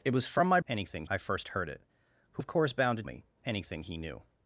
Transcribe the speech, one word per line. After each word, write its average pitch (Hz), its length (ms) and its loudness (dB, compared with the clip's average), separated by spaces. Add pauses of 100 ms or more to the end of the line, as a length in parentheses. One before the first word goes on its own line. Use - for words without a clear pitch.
It 131 100 2
was 127 140 2
from 175 200 4
my 180 200 6
anything 95 420 -4
I 98 80 2
first - 320 -2
heard 90 180 -2
it, 71 140 -10 (520)
who - 100 -6
of - 100 -6
course 156 260 2
bound 123 240 2
to 110 60 -6
me 65 220 -10 (200)
anything 95 380 -4
he 85 160 -8
knew. 76 240 -8 (240)